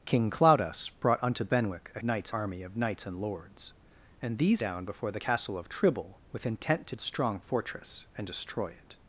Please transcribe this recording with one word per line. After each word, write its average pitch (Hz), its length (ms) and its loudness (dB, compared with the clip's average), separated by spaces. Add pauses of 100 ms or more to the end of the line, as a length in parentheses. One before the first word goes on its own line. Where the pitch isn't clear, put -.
King 113 240 4
Claudas 123 600 4 (100)
brought 117 240 4
unto 123 200 0
Benwick 104 520 0
a 113 80 -6
knights 117 300 -2
army 101 300 -4
of 92 140 -10
knights 113 300 -2
and 92 120 -6
lords, 95 560 -6 (460)
and 117 180 -4
these 202 220 4
down 90 280 -2
before 104 260 -4
the 104 80 -6
Castle 113 400 -2
of 87 120 -8
Trible - 520 2 (100)
with - 160 -6
intent 127 400 -2
to 123 120 -8
strong 110 400 -2
fortress - 680 -6 (100)
and 107 80 -6
destroy 87 440 -6
it. - 280 -18 (120)